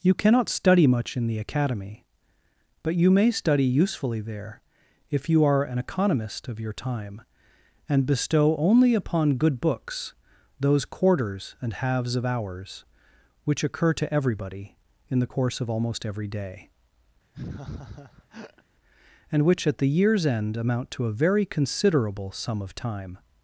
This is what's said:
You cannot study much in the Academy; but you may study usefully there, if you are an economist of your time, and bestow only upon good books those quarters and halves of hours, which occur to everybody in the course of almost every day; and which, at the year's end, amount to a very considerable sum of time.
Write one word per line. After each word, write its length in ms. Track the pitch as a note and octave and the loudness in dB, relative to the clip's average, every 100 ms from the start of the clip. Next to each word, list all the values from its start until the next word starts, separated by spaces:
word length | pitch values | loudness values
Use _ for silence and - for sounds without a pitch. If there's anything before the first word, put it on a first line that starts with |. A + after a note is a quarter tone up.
You 100 | F3+ | 2
cannot 340 | F#3 G#3 B3 - | 4 4 4 2
study 380 | - - F#3 C#3 | 0 4 6 6
much 280 | B2 - | 4 -2
in 120 | B2+ A2+ | -4 -2
the 100 | A2 | -2
Academy; 680 | G#2 D3 C#3+ A2 G2 G#2+ _ _ _ _ _ _ _ _ | -4 -2 -2 -2 -8 -14 _ _ _ _ _ _ _ _
but 140 | D#3+ | -4
you 160 | F3 F3+ | 4 6
may 180 | F#3+ A3+ | 6 4
study 360 | - - C#3+ | 2 0 2
usefully 540 | C3 B2+ G3 - C3 A2+ | 4 2 0 0 -4 -4
there, 400 | G#2+ G#2+ G2+ - _ _ _ _ _ | -6 -10 -10 -14 _ _ _ _ _
if 180 | C#3+ - | -4 2
you 140 | D#3+ | 4
are 180 | D3 C#3 | 4 4
an 160 | C#3 B2 | 0 -4
economist 720 | - - G3+ C3+ A2 - - | -4 -2 0 0 -2 -10 -10
of 120 | A2 | -8
your 140 | A2 | -8
time, 480 | - C3 A#2+ G#2 A#2 - _ _ _ _ _ - | -6 -6 -6 -8 -12 -18 _ _ _ _ _ 0
and 160 | C#3 | 0
bestow 520 | C3 C#3 - D#3 D3+ D3+ | 2 0 2 4 4 2
only 380 | D#3+ A#3 B3+ | 4 6 6
upon 400 | A3+ - E3+ D3+ | 2 0 0 2
good 260 | B2+ D#3 B2+ | 2 2 2
books 540 | E3 A#2+ - - - _ _ _ _ _ | -2 -2 -8 -12 -12 _ _ _ _ _
those 260 | C#3 C#3+ | 2 2
quarters 720 | - - F#3 F3 G#2+ G2 - - | 0 0 2 2 0 -6 -12 -8
and 120 | A#2 | -8
halves 420 | - C3 B2+ B2 | -4 -2 -2 -2
of 100 | B2 | -2
hours, 580 | B2 B2 G2+ F#2 F#2+ - _ _ _ _ _ _ | -2 -4 -6 -10 -14 -18 _ _ _ _ _ _
which 180 | - D3 | -4 -2
occur 300 | D3 - E3 | -2 0 0
to 180 | D#3 D3+ | 0 -2
everybody 640 | D3 C3+ G#2 G2 G2 G2+ _ _ _ _ | 0 0 -4 -8 -10 -14 _ _ _ _
in 80 | B2+ | -2
the 100 | B2 | 0
course 320 | - B2+ - | -2 -2 -2
of 100 | A#2 | -4
almost 360 | A2+ A#2 A2+ | -2 -2 -4
every 240 | A2 G#2 G#2 | -6 -6 -6
day; 400 | G#2 F#2+ F#2+ - _ _ _ _ _ _ - - C3+ C#3 - C#3 C#3+ C#3 - _ A3 A3 _ _ _ _ _ _ _ _ | -8 -10 -14 -20 _ _ _ _ _ _ -14 -12 -10 -10 -12 -12 -16 -18 -20 _ -18 -18 _ _ _ _ _ _ _ _
and 140 | D3+ | 0
which, 200 | D3+ F3+ | 2 2
at 140 | D#3 C3 | 0 0
the 100 | C#3 | 0
year's 380 | D#3 G#3 G#3+ D#3 | 2 2 2 2
end, 300 | A2+ G#2 A2+ | 0 -2 -2
amount 340 | A#2 A#2+ C3+ | -2 -2 -4
to 140 | - | -4
a 80 | A#2 | -4
very 320 | G#2+ D#3+ G#3 | 0 2 2
considerable 880 | G3 - C#3 - G3+ D#3+ G#2+ G2 G2 | 0 -2 -2 2 2 2 0 -4 -10
sum 280 | - - G#2+ | -8 -6 -4
of 140 | F#2+ | -6
time. 420 | - A#2+ G2+ F#2+ F2+ _ _ | -6 -6 -6 -10 -14 _ _